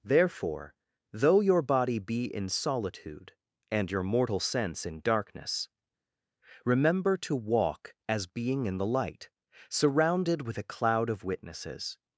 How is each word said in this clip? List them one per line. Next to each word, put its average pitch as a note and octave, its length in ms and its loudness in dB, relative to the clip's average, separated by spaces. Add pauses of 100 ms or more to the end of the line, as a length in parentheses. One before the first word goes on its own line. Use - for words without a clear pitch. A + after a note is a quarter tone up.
Therefore, G2 720 0 (360)
though D3+ 300 6
your F#3+ 200 4
body B2+ 380 2
be A2+ 260 -2
in G2+ 240 -4
solitude G2 840 -6 (360)
and G#2 220 0
your F#2+ 120 0
mortal A2 360 2
sense G2 460 -2
in D#2+ 160 -8
darkness, - 680 -2 (960)
remember F3 520 2
to - 180 -4
walk G#2+ 600 0 (120)
as G#2 200 -2
being B2+ 380 -4
in F#2+ 120 -2
the G2 80 0
light, A2 440 -4 (400)
surrounded D#3+ 720 2
with A2+ 160 -4
a G#2 60 -6
cloud A2+ 460 0
of G2+ 140 -4
witnesses. E2+ 760 -8 (200)